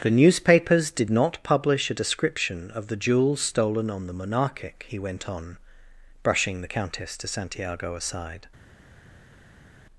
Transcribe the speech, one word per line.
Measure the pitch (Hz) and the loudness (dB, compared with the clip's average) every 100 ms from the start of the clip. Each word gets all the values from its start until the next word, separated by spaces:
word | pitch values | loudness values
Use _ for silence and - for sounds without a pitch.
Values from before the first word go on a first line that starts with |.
"The | 113 | 2
newspapers | 117 160 180 - 170 - 170 156 | 6 6 6 6 6 6 2 2
did | - 107 | -2 2
not | 110 151 - | 4 2 -2
publish | - 143 143 135 - | 0 2 4 0 -2
a | |
description | 117 107 - 156 - - 90 92 | -4 -4 0 -2 -2 -6 -6 -10
of | 113 104 | -12 -6
the | |
jewels | 107 117 123 131 143 | -4 2 4 4 0
stolen | - - 110 110 110 | -2 0 0 0 -2
on | 98 90 | -6 -8
the | |
Monarchic," | 90 95 117 135 - 82 - - | -8 -2 0 -2 -4 -14 -16 -12
he | 104 | -8
went | 95 95 - | -8 -8 -8
on, | 90 85 90 - - - - - - | -10 -10 -16 -20 -20 -20 -20 -20 -4
brushing | 113 - - 92 | 0 0 -2 -4
the | 90 | -6
Countess | 113 95 - 92 - | -4 -4 -8 -12 -10
de | - | -8
Santiago | - 90 - 92 87 87 85 | -8 -8 -8 -8 -6 -8 -8
aside. | - 92 85 85 - - - - - - - - - - - - - - - | -8 -8 -10 -12 -18 -20 -20 -20 -20 -20 -20 -20 -20 -20 -20 -20 -20 -20 -20